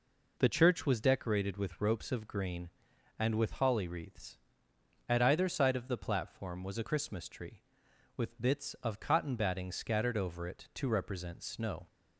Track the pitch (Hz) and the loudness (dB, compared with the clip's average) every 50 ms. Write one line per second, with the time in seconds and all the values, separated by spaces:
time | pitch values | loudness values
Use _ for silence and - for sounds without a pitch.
0 | _ _ _ _ _ _ _ _ - 120 - - 160 175 175 - - 147 127 110 | _ _ _ _ _ _ _ _ 2 2 6 6 6 6 6 4 0 0 0 4
1 | - 131 131 - - 113 107 101 98 98 95 98 101 90 - - 104 104 110 - | 4 2 2 2 2 0 0 2 0 0 -2 -2 -4 -4 -2 0 2 2 2 0
2 | - - 127 113 107 - - 101 95 92 87 87 87 85 _ _ _ _ _ _ | -2 -4 -4 -4 -4 -4 -4 -2 -2 -2 -4 -4 -6 -10 _ _ _ _ _ _
3 | _ _ _ - 110 113 107 110 113 - - - 131 131 123 110 92 85 87 85 | _ _ _ -2 0 2 4 2 2 0 2 2 2 2 4 2 0 -2 -4 -6
4 | 82 95 _ - - - - _ _ _ _ _ _ _ _ _ _ _ _ _ | -8 -10 _ -16 -16 -16 -18 _ _ _ _ _ _ _ _ _ _ _ _ _
5 | _ - 120 120 120 131 147 160 185 180 - - 143 131 127 127 120 127 127 110 | _ 0 2 4 4 4 4 4 2 -2 2 2 2 4 2 0 -2 -4 -4 -4
6 | - - 104 92 78 - - - 101 90 87 90 92 95 98 113 110 - 156 147 | -2 -2 -2 -2 -2 -4 -10 -10 -8 -6 -6 -4 -6 -4 -4 -4 -2 -2 -2 -2
7 | - - 107 90 - - - - 87 85 107 - _ _ _ _ _ _ _ _ | -2 -4 -6 -8 -8 -10 -10 -10 -12 -12 -12 -16 _ _ _ _ _ _ _ _
8 | _ _ _ - 117 - - - 110 127 143 - - - - - - 117 104 - | _ _ _ -4 -4 -4 -4 -2 0 0 0 0 -4 -12 -12 -4 -4 -4 -4 -4
9 | - - 147 165 160 147 127 107 107 95 92 92 90 92 - - - - 113 107 | 0 2 2 2 2 0 0 2 2 0 0 0 -4 -6 -6 -8 -4 0 0 2
10 | 110 123 113 107 95 87 82 85 85 87 - - - - _ - 143 127 110 98 | 2 2 0 0 0 0 -2 -4 -6 -6 -6 -8 -16 -16 _ -4 0 2 2 0
11 | 90 - 98 87 90 87 87 - - - - - 113 107 87 80 90 _ _ _ | 0 -2 -6 -4 -4 -6 -8 -8 -10 -12 -6 -4 -4 -4 -4 -6 -8 _ _ _
12 | _ _ _ | _ _ _